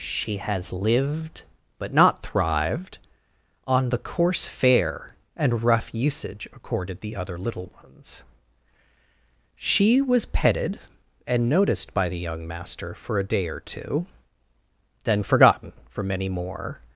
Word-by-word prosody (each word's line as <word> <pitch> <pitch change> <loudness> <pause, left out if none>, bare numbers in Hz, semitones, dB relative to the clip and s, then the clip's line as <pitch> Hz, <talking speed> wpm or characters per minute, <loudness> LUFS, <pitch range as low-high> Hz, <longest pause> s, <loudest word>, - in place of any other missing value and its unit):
"She 105 - -3
has 95 -2 -1
lived, 135 - -1 0.3
but - - -7
not - - +6
thrived, 80 - -1 0.7
on 130 -1 +2
the 120 -1 -1
coarse 175 +5 +2
fare 125 -11 +1 0.2
and 120 -2 0
rough 115 -1 +2
usage 130 - -2
accorded 95 0 -6
the 105 +1 -7
other 90 -2 -6
little 95 -1 -6
ones. 65 0 -12 1.3
She 230 +7 +4
was 250 -4 +3
petted - - 0 0.5
and 120 -1 +1
noticed 185 +10 +2
by 95 -3 +1
the 90 - -6
young 80 -1 -6
master 85 +1 -4
for 105 - -3
a - - 0
day 95 -2 -1
or 80 - -7
two, - - -4 1.0
then 105 -2 +1
forgotten 100 - +5 0.2
for 100 - -6
many 95 0 -3
more. 90 0 -7
105 Hz, 130 wpm, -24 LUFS, 90-130 Hz, 1.3 s, not